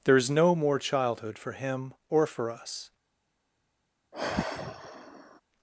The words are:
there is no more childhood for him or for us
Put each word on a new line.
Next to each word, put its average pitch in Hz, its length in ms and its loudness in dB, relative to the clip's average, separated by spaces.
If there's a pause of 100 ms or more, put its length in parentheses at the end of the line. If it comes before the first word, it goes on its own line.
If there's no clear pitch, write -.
there 135 140 8
is 127 140 2
no 165 240 6
more 147 240 2
childhood 120 580 -2
for - 140 -10
him 131 420 -6 (160)
or 156 160 4
for 117 240 -6
us - 420 -12 (2750)